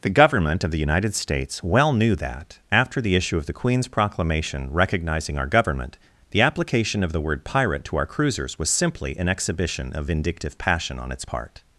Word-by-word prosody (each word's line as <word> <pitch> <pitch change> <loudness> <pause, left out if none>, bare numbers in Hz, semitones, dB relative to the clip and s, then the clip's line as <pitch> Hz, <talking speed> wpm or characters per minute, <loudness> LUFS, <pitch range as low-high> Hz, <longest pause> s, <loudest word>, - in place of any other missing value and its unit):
The - - -1
Government 95 - +5
of 80 - -1
the 80 - -2
United 90 +8 +1
States 70 -8 -3
well 145 +7 +4
knew 110 -3 +3
that, - - -9
after 135 - +4
the 95 -5 +2
issue 90 -1 +1
of 75 - -5
the - - -8
Queen's 125 0 +1
proclamation 80 - -1
recognizing 80 -4 0
our 70 -1 -2
Government, 70 - +1 0.3
the - - +2
application 115 - +2
of 85 - -2
the 80 - -2
word 75 -3 -3
pirate - - 0
to - - -4
our 70 - 0
cruisers 115 - -2
was - - -1
simply 85 - +1
an 90 -1 -2
exhibition 65 -8 -2
of 75 0 -6
vindictive 80 -2 -4
passion 85 -8 -1
on - - -9
its 60 - -8
part. - - -9
85 Hz, 195 wpm, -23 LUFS, 75-105 Hz, 0.3 s, Government